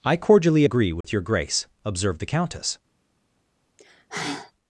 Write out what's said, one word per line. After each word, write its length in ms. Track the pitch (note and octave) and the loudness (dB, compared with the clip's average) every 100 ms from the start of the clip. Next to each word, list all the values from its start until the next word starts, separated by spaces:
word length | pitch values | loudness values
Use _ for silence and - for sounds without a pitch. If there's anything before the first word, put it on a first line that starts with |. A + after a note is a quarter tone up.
"I 140 | B2+ E3+ | 0 -2
cordially 480 | - G#3 E3 D#3 | 6 6 6 4
agree 320 | D3 B2 G2 | 4 2 0
with 180 | E2 - | -2 -4
your 120 | G#2 | -6
grace," 420 | F2+ G#2 D2 - - _ | -2 -4 -2 -6 -8 _
observed 360 | G#2+ F#2 G2 D#2+ | -8 -2 -4 -4
the 80 | G2+ | -4
countess. 500 | D#3 F3 - - - _ _ _ _ _ _ _ _ _ _ _ _ _ - - C#4+ - _ | -4 -4 -6 -10 -10 _ _ _ _ _ _ _ _ _ _ _ _ _ -8 -8 -8 -12 _